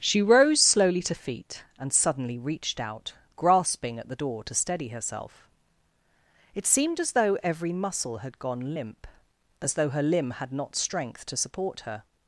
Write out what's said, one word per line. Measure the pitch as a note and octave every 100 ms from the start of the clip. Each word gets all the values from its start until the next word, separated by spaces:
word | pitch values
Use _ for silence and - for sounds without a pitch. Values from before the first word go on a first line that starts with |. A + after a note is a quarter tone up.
She | - G#3
rose | G3+ A#3+ D4 D4+
slowly | - G#3 F#3+ F3+
to | -
feet | D#3+ - A#2 - - - _
and | C3+
suddenly | - E3+ C3+ B2 A#2+
reached | B2+ D#3 - -
out, | A2 A2 - - _
grasping | - E3+ F#3 E3+ - A#2+ A#2
at | -
the |
door | C3 C#3+ A2+
to | -
steady | - - F3+ B2+
herself. | A#2 - G#2+ - - _ _ _ _ _ _ _ _ _ _ _
It | G3+
seemed | - C4+ D#4 E4+
as | D#4+
though | B3 G#3+ G3
every | F3+ D#3+ E3+
muscle | F3+ G3 - B2+ A2
had | C3 -
gone | C3 B2 B2+
limp, | D#3+ A2 - - _ _ _ _ _
as | -
though | - D3+
her | D3
limb | D3 F3 C3
had | A#2+ B2+
not | C3+ C#3
strength | - - F#3 B2 -
to | -
support | - - - F#3+ -
her. | - G#2+ _ _